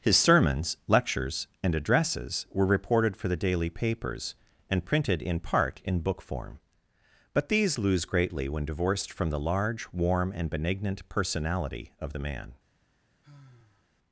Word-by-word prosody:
His - - +7
sermons, 75 +4 +6
lectures, 65 +1 +2
and 90 -4 +1
addresses 155 - +1
were 95 0 +2
reported 110 +2 +3
for - - -5
the 90 -1 0
daily 85 -1 0
papers 115 +6 -4 0.3
and 95 -2 0
printed 95 - +1
in 85 0 -2
part - - 0
in 90 -2 0
book 95 +3 -3
form; - - -9 0.8
but 145 0 +1
these 210 -8 +3
lose 95 -6 +2
greatly 85 -7 -1
when 75 0 -3
divorced 90 +6 -1
from 85 -4 -2
the 75 -1 -2
large, 100 +9 -1
warm, 90 +1 +1
and 85 -5 -4
benignant 95 +5 -3
personality 90 -4 -3
of 70 - -8
the 75 - -7
man. 70 -3 -7
90 Hz, 145 wpm, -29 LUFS, 80-100 Hz, 0.8 s, His